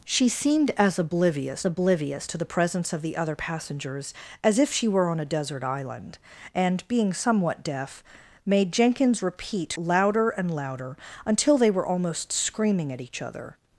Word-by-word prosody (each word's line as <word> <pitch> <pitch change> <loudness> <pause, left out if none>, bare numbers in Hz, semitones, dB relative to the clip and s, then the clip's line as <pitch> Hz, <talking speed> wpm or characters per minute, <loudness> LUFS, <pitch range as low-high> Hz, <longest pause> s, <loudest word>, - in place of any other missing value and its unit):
She 255 -3 +3
seemed 290 +1 +2
as 200 -4 +4
oblivious 165 -6 0
oblivious 175 -6 0
to - - -6
the 170 - -4
presence 175 +1 -1
of 165 - -4
the 160 -1 -6
other 160 -2 -2
passengers 145 -4 -7 0.3
as 220 +2 +4
if 285 0 +4
she 230 - +1
were 190 -4 +3
on 165 -1 -2
a 150 - -4
desert 145 -3 -4
island, 130 0 -7 0.4
and, 185 0 0
being 225 -6 +1
somewhat 195 -5 0
deaf, 135 -4 -7 0.4
made 200 -2 +3
Jenkins 240 +2 +4
repeat 180 -1 -4
louder 195 +7 +3
and 180 -6 -3
louder 130 -1 -7 0.3
until 250 +7 +5
they 230 -5 +5
were 185 -3 -1
almost 180 -3 -2
screaming 195 -9 0
at 130 0 -9
each 125 -1 -9
other. - - -11
175 Hz, 165 wpm, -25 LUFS, 150-205 Hz, 0.4 s, until